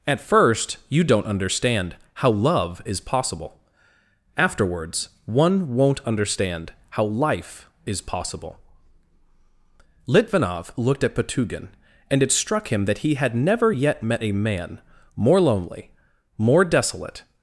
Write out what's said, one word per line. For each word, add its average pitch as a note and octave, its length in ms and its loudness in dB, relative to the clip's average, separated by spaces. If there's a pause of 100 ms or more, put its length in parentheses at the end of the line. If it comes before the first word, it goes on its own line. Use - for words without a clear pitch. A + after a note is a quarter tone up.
At C#3 140 -2
first D#3 560 2 (120)
you D#3 140 2
don't A#2 220 4
understand G2 680 -2 (200)
how C3 160 2
love G#2 540 0
is G2+ 140 -6
possible; - 600 -6 (760)
afterwards F2 760 -2 (160)
one D#3 500 2
won't C3+ 260 2
understand G2 720 -4 (180)
how A2 140 0
life G#2+ 640 -4 (160)
is G2+ 160 -6
possible.' F2 580 -10 (1500)
Litvinov B2+ 680 2
looked B2+ 280 0
at A3+ 120 0
Potugin, G#2+ 540 -4 (400)
and C#3 120 4
it C3 100 2
struck - 400 -2
him G2+ 140 0
that G#2 140 0
he D#3 160 0
had B2+ 200 -2
never G#3+ 360 2
yet C#3+ 320 0
met A2+ 220 -2
a G#2+ 100 -2
man G2 480 -2 (360)
more D#3+ 240 4
lonely, G#2 500 -2 (460)
more C3 280 4
desolate - 600 -2 (180)